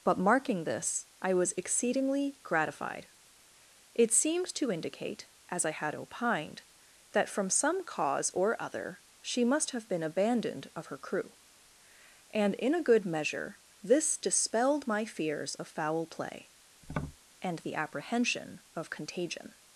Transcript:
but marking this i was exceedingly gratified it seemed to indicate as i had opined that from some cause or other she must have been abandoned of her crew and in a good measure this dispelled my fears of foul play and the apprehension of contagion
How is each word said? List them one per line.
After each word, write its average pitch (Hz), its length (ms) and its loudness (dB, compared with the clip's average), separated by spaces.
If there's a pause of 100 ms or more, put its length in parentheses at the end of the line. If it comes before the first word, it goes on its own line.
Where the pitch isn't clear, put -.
but 180 160 4
marking 202 440 4
this 147 440 -2 (140)
i 190 120 2
was 180 240 4
exceedingly 269 840 0
gratified - 640 -2 (880)
it 233 180 4
seemed 349 440 2
to 262 160 0
indicate - 580 -6 (200)
as 175 160 -2
i 160 60 2
had 151 240 -4
opined 156 680 -4 (480)
that - 180 2
from 196 200 -2
some 339 340 2
cause 143 480 0
or 190 300 2
other 131 400 -6 (200)
she - 240 2
must 285 260 2
have 233 160 -6
been 170 160 0
abandoned 190 720 0
of 160 120 -8
her 143 100 -10
crew - 360 -4 (1000)
and 208 240 2
in 254 180 2
a 339 100 2
good 226 220 6
measure 156 520 -4 (260)
this 277 320 4
dispelled 269 720 2
my 220 200 0
fears 151 500 -4
of 160 100 -8
foul 160 400 -2
play - 460 -10 (880)
and 170 180 -4
the 147 160 -6
apprehension 156 840 -2 (160)
of 165 140 -6
contagion - 640 -8 (200)